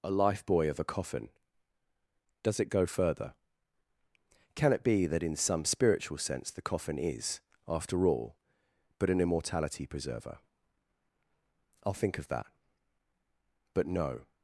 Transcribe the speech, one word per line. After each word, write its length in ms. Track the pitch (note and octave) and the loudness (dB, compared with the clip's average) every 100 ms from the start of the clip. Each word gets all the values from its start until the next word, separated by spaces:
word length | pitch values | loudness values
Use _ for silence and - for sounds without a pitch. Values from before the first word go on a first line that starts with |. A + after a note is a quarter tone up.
A 60 | E2 | -2
life 340 | G2 G2+ G2 | 4 4 2
buoy 240 | - F2 D#2 | 2 2 2
of 120 | D2 | -2
a 40 | |
coffin! 460 | D#2 - F2+ B1+ G#1+ _ _ _ _ _ _ _ _ _ _ _ | -4 -4 -4 -6 -8 _ _ _ _ _ _ _ _ _ _ _
Does 180 | A2+ G#2+ | -2 0
it 100 | G#2+ | 0
go 180 | G2+ F2+ | 2 2
further? 480 | - F2+ D2+ D2 - _ _ _ _ _ _ _ _ _ _ _ - | 4 2 2 -6 -10 _ _ _ _ _ _ _ _ _ _ _ 2
Can 160 | D3+ | 2
it 100 | B2 | 4
be 240 | B2 G#2 E2+ | 4 4 4
that 160 | D#2+ | 0
in 140 | E2 D#2 | -2 -2
some 300 | - E2 D#2 | 0 0 -2
spiritual 500 | - B2 F2+ - C#2+ | 2 4 4 -2 -8
sense 340 | - C2 - | -6 -6 -6
the 120 | - | -14
coffin 360 | - F#2 - D2 | -8 -6 -4 -2
is, 440 | E2 A#1 - - _ _ - | -2 -4 -8 -10 _ _ -6
after 400 | E2 - F2+ F#2 | -6 -2 2 2
all, 300 | B1+ A1+ _ _ _ _ _ _ _ | 2 -4 _ _ _ _ _ _ _
but 120 | F#2 | 2
an 100 | F#2 | 2
immortality 640 | F2 E2 - E2+ D2+ - C#2 | 2 0 -2 -2 -4 -6 -10
preserver! 520 | D2 C2 A1+ - - _ _ _ _ _ _ _ _ _ _ _ _ _ _ | -8 -8 -8 -10 -18 _ _ _ _ _ _ _ _ _ _ _ _ _ _
I'll 80 | - | -6
think 260 | G2 G2+ E2+ | -2 -2 -2
of 100 | C#2+ | -6
that. 180 | B1 - _ _ _ _ _ _ _ _ _ _ _ _ | -6 -6 _ _ _ _ _ _ _ _ _ _ _ _
But 140 | F#2+ E2 | -2 0
no. 340 | F2+ D2 A#1 - _ | -2 -2 -6 -14 _